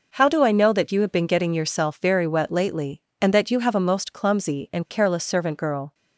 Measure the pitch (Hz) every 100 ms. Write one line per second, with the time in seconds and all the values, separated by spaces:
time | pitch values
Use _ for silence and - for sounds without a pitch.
0 | _ - 277 311 254 208 214 202 160 196
1 | 208 180 170 175 175 165 156 - 156 -
2 | 185 190 165 160 151 175 196 175 143 147
3 | _ _ 196 208 208 247 240 214 180 190
4 | - - 202 208 175 143 - 175 165 -
5 | 202 170 - 185 170 - 160 143 143 _
6 | _